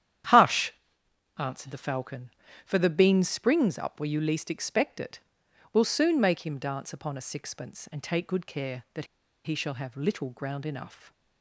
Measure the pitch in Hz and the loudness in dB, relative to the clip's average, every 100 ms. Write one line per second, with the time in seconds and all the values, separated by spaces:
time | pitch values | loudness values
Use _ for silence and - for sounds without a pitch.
0 | _ _ - 240 175 - - _ _ _ | _ _ 8 8 8 2 -4 _ _ _
1 | _ _ _ - 135 131 135 139 - 131 | _ _ _ -8 -8 -8 -12 -8 -4 -4
2 | 127 131 123 _ - - - 190 175 156 | -6 -12 -14 _ -20 -20 -2 2 2 6
3 | 190 190 180 - 233 330 233 - - - | 6 6 2 0 2 4 2 0 -8 -4
4 | 151 151 156 156 - 160 - - 294 - | -4 -2 0 -2 -4 -8 -2 -2 -2 -6
5 | - - _ _ _ _ _ 214 226 - | -12 -12 _ _ _ _ _ 2 2 2
6 | 320 320 196 170 160 139 143 139 - 147 | 2 4 2 2 -4 -6 -6 -6 -10 -8
7 | 156 139 - 147 - - 127 - - 147 | -8 -8 -10 -10 -10 -12 -12 -14 -12 -12
8 | - 170 - 185 - 147 135 123 - - | -4 -4 -2 -4 -4 -8 -8 -10 -12 -12
9 | - _ _ _ - 151 151 123 131 135 | -12 _ _ _ -8 -6 -6 -6 -10 -2
10 | 151 - 135 123 135 139 151 139 - - | -2 -2 -8 -8 -8 -6 -6 -8 -12 -16
11 | - _ _ _ | -20 _ _ _